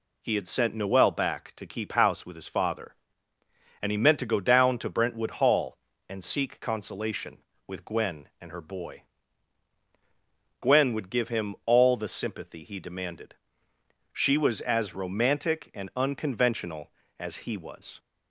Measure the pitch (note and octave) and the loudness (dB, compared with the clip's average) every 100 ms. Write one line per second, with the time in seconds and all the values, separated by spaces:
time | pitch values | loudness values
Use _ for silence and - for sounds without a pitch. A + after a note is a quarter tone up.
0 | _ _ - G#2+ F2+ - A#2 A2 G#2 C3 | _ _ -2 -2 -2 0 0 0 2 4
1 | A2 E2+ F2+ C#2+ - - F#2 - G#2 - | 4 4 -2 -2 -10 -16 -10 -8 -2 4
2 | G#2+ F2 - D#2+ - G2+ F#2 D2+ - _ | 4 2 -10 -12 -4 0 0 -2 -12 _
3 | _ _ _ _ _ _ _ _ G#2 G#2 | _ _ _ _ _ _ _ _ -4 4
4 | C3 D3+ A#2 A2 F#2+ B2+ B2+ B2 G#2+ G2+ | 4 4 0 0 6 6 6 2 -2 0
5 | A#2+ A2+ A2+ - C3 G2+ C#2 _ _ _ | 0 0 -6 2 2 4 0 _ _ _
6 | _ G2 - D3 C#3 - - A2 - G2 | _ -8 -4 -4 -4 -6 -4 -4 -4 -4
7 | A2 A2 - - _ _ - F2+ - A2 | -4 -4 -8 -14 _ _ -12 -10 -4 0
8 | G#2 D#2 C#2 _ E2+ E2+ D#2+ F#2+ E2 C#2 | 0 -4 -14 _ -12 -12 -8 -8 -8 -12
9 | _ _ _ _ _ _ _ _ _ _ | _ _ _ _ _ _ _ _ _ _
10 | _ _ _ _ _ _ A#2+ D3+ C3+ G#2+ | _ _ _ _ _ _ 6 6 6 0
11 | G2 A#2+ A2+ A2+ G#2 - - A#2+ B2+ A#2+ | -2 -4 0 -2 -2 -6 4 6 6 4
12 | G#2 - A2+ F2+ F2 E2 D2+ G2 F2 F#2 | -4 -4 -4 -6 -12 -12 -10 -10 -8 -6
13 | F2+ E2 - - _ _ _ _ _ _ | -6 -8 -16 -20 _ _ _ _ _ _
14 | _ - - D3 C#3+ G#2+ - A2+ G2+ F2 | _ -4 0 2 2 0 0 0 -2 -4
15 | F#2 G2+ B2 D3 E3+ D#3+ - G#2+ G2 - | -4 0 2 2 0 -4 -6 -10 -8 -2
16 | C3+ C#3 D3+ A2 B2 A2 E2+ D#2 D2+ _ | -2 -2 -4 2 2 2 -6 -8 -12 _
17 | _ _ F2 - - G#2 D#2 - - - | _ _ -8 -8 -8 -8 -8 -14 -16 -20
18 | _ _ _ | _ _ _